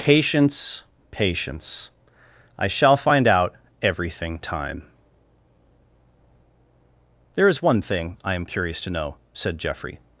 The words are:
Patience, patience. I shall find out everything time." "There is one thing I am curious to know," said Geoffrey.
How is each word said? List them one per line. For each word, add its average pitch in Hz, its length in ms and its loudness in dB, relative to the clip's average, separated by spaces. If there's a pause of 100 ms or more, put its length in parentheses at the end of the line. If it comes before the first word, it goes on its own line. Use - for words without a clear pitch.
Patience, 147 760 2 (300)
patience. - 800 -4 (640)
I 98 100 -2
shall 135 300 4
find 135 300 2
out 90 260 4 (300)
everything 85 560 -4
time." 71 480 -8 (2500)
"There 190 120 4
is 175 140 2
one 123 220 4
thing 85 400 -4
I 95 100 -4
am 87 120 -4
curious 85 360 -6
to - 80 -8
know," 78 280 -6 (140)
said 82 280 -6
Geoffrey. - 400 -8 (200)